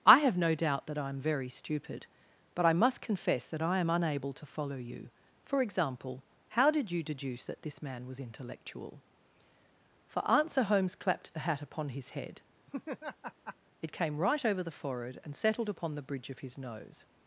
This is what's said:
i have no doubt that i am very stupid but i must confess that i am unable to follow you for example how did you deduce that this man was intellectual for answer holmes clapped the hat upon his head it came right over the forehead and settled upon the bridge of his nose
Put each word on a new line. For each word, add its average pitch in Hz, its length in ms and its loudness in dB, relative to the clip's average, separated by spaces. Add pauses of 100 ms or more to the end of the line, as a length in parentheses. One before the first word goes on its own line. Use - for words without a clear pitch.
i 220 120 12
have 277 180 4
no 170 200 4
doubt 147 320 0
that 151 100 -2
i 139 120 -2
am 135 100 -4
very 135 280 0
stupid - 600 -6 (480)
but 175 100 2
i 165 80 8
must 214 280 4
confess 170 440 0
that 156 160 -6
i 175 160 2
am 170 120 2
unable 147 440 0
to 139 140 -12
follow 139 300 -4
you 120 340 -8 (340)
for 277 160 0
example 135 640 -2 (260)
how 277 220 4
did 285 180 0
you 170 140 0
deduce 139 420 -4
that - 200 -8
this - 200 -8
man 127 240 -8
was 127 140 -8
intellectual 120 800 -10 (1040)
for - 220 -2
answer 277 340 4
holmes 190 320 2
clapped - 380 -2
the 151 80 -6
hat 143 200 0
upon 147 280 -6
his 127 220 -8
head - 300 -8 (1400)
it 156 100 -6
came 151 280 -2
right 247 260 0
over 190 180 2
the 165 80 -4
forehead 123 540 -6
and 143 100 -8
settled 214 360 0
upon 160 240 -4
the 143 100 -6
bridge 135 240 -6
of 131 120 -10
his 131 180 -10
nose 120 480 -10 (200)